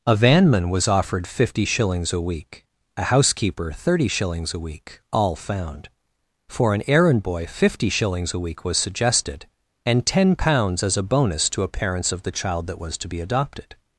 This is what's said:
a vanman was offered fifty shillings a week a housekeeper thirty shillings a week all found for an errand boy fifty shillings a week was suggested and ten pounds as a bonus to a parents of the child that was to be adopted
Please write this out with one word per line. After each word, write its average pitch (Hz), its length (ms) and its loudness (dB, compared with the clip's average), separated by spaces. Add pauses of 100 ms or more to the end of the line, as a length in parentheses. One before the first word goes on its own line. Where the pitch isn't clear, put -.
a 117 80 4
vanman 120 560 4
was 92 160 0
offered 95 400 0
fifty - 360 0
shillings 92 480 -2
a 90 80 -2
week 85 460 -8 (320)
a - 60 -4
housekeeper 101 680 0
thirty 170 360 0
shillings 85 460 -4
a 87 60 -6
week 78 420 -14 (100)
all 101 240 0
found 78 540 -8 (580)
for 110 260 2
an 104 140 0
errand 143 340 4
boy 85 240 -4
fifty - 440 0
shillings 90 440 -2
a 92 60 -4
week 85 240 -8
was 87 140 -2
suggested 92 680 -2 (380)
and 120 220 2
ten 190 300 4
pounds 107 460 2
as 98 140 0
a 101 60 0
bonus 101 480 0
to 98 140 -2
a 90 40 -2
parents 92 460 -2
of 92 80 -8
the 92 100 -4
child 85 360 -4
that 87 120 -8
was 92 160 -8
to - 140 -10
be 87 100 -6
adopted 123 560 -4 (220)